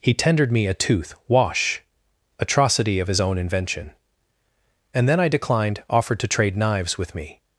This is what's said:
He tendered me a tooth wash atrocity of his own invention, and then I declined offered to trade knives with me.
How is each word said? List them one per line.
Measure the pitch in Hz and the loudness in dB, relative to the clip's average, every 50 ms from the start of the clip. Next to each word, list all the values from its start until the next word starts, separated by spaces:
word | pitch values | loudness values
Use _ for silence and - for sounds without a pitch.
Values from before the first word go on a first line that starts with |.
He | - 131 120 | 2 2 0
tendered | - - 160 165 151 147 120 | 2 2 2 2 2 2 2
me | 120 113 104 | 2 0 0
a | 95 95 | 0 -2
tooth | _ - - 120 90 78 - - _ _ | _ 0 0 0 0 0 -6 -16 _ _
wash | - 123 127 117 87 - - - - - - _ _ _ _ _ _ _ _ _ _ _ - | 2 2 2 2 2 -2 -4 -4 -4 -6 -8 _ _ _ _ _ _ _ _ _ _ _ -6
atrocity | - - - 143 139 123 - - 113 107 98 92 | -4 0 2 2 2 2 2 0 0 0 0 0
of | 92 | 0
his | 95 95 98 | 0 0 0
own | 98 95 95 | 0 0 0
invention, | 92 90 85 92 92 92 92 - 76 76 73 - _ _ _ _ _ _ _ _ _ _ _ _ _ _ _ _ _ _ _ - | -2 -2 -2 -2 -2 -2 -4 -8 -10 -10 -14 -18 _ _ _ _ _ _ _ _ _ _ _ _ _ _ _ _ _ _ _ -2
and | 131 123 131 | 0 2 2
then | 151 180 | 2 2
I | 180 156 | 2 2
declined | 151 143 - - 127 110 107 107 104 - - - | 0 -2 0 0 0 2 2 0 -2 -6 -4 0
offered | - 117 - - 120 98 | 0 0 2 0 -4 -4
to | - 98 | -2 -4
trade | - - 107 101 92 | 0 0 0 0 2
knives | 104 110 110 104 98 87 85 - | 0 0 0 0 -2 -4 -4 -4
with | - 90 - - | -6 -6 -6 -6
me. | 87 76 - - _ _ _ _ | -12 -12 -12 -18 _ _ _ _